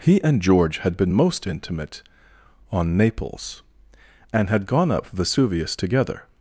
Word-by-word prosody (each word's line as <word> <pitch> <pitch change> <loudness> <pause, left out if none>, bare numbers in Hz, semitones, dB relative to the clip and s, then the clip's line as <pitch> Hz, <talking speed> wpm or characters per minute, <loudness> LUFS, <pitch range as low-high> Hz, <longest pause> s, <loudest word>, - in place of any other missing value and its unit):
He 180 +4 +5
and 145 -8 +3
George 90 -4 +3
had 95 -2 -2
been 95 -2 +1
most 165 - +2
intimate 80 -4 -8 0.7
on 85 -1 -1
Naples 110 +3 -2 0.7
and 105 -4 +1
had 105 -2 +1
gone - - +2
up - - -2
Vesuvius 90 - 0
together. - - -2
95 Hz, 140 wpm, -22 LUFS, 85-110 Hz, 0.7 s, He